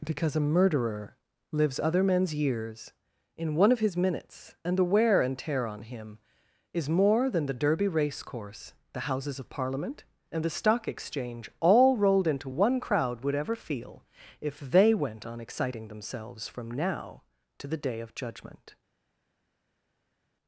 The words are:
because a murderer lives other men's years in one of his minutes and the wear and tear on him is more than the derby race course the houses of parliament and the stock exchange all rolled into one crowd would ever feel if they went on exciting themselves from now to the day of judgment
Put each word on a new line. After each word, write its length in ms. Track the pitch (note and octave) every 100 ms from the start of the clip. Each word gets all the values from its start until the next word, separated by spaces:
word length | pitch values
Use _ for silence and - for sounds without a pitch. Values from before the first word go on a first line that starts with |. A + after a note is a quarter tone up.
because 320 | - D3 D#3+
a 60 | D3+
murderer 720 | D3 E3 F#3+ D3+ A#2 G#2 G#2 _ _ _ _
lives 280 | D3+ D3+ C3
other 240 | D#3 F3
men's 300 | F#3+ F3+ F3+
years 580 | D3+ C#3+ A#2 A2+ A2 - _ _ _ _ -
in 180 | D#3+
one 160 | D3+ G#3+
of 100 | B3
his 140 | G#3+
minutes 600 | E3+ F#3 C3 - - - _
and 120 | F3+ F#3
the 60 |
wear 380 | F3+ G3+ A#3 F#3+
and 160 | B2+ C3
tear 300 | - C#3 A#2
on 160 | G#2
him 340 | A2+ A#2+ A2 G#2 _ _ _ _ _
is 160 | F3 C#3+
more 400 | E3+ G3+ A3 C4
than 160 | F#3+
the 80 | C#3+
derby 340 | B2 D3 D#3+ G3+
race 360 | D#3+ D3+ -
course 500 | - A#2+ G#2 - - _ _
the 80 | B2+
houses 360 | B2+ C3+ C#3 C3+
of 120 | B2
parliament 540 | - C3 C3+ F#3 D4 - _ _
and 120 | E3
the 60 | D#3+
stock 380 | - G#3+ A#3 -
exchange 640 | B2 - C#3+ B2 A#2 - _
all 380 | E3+ A3+ C4 B3
rolled 300 | G3+ G3 E3+
into 220 | C#3 C#3
one 320 | B2+ A3 C4
crowd 440 | - F#3+ B2+ A#2+
would 100 | C3+
ever 220 | C#3+ D#3+ A3+
feel 460 | - C3+ - - _ _ - -
if 180 | D3 -
they 340 | C3+ F3 A3
went 320 | G#3+ C3+ A2 A#2
on 140 | A#2
exciting 480 | A#2 - C3 A#2 A2
themselves 600 | G#2+ - A#2+ A2 A2 -
from 220 | - A2+
now 540 | A#2+ F3+ B2+ G2+ - _ _ _ _
to 100 | C#3
the 100 | D3+
day 220 | C#3 A2+
of 140 | A2+
judgment 640 | - A#2+ A2+ - - - _ _ _ _ _ _ _ _ _ _ _ _ _ _ _ _ _